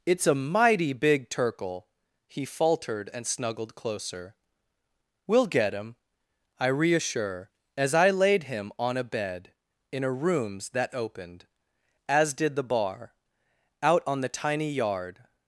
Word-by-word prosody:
"It's 180 +1 +2
a - - +6
mighty 170 - +4
big 140 -2 +2
turkle," 95 -7 -4 0.4
he 140 - -7
faltered 160 -9 -1
and 120 -2 -8
snuggled 115 -2 -4
closer. 90 -2 -7 0.9
"We'll 245 +4 +5
get 150 - +2
him," 105 +3 -9 0.6
I 130 - +2
reassure, 130 - 0 0.3
as 135 +1 +1
I 175 +4 +7
laid 195 -2 +4
him 105 -6 -7
on 125 +1 -1
a 130 - -1
bed 95 -6 -6 0.4
in 135 - -5
a 130 - 0
rooms 130 - -2
that 125 0 -2
opened, 90 -8 -9 0.6
as 150 +1 +4
did 155 0 -1
the 140 - -1
bar, 115 -6 -3 0.7
out 160 +4 +5
on 140 -1 -2
the 125 - -2
tiny 150 +2 -2
yard. 100 -3 -4
130 Hz, 140 wpm, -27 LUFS, 105-155 Hz, 0.9 s, I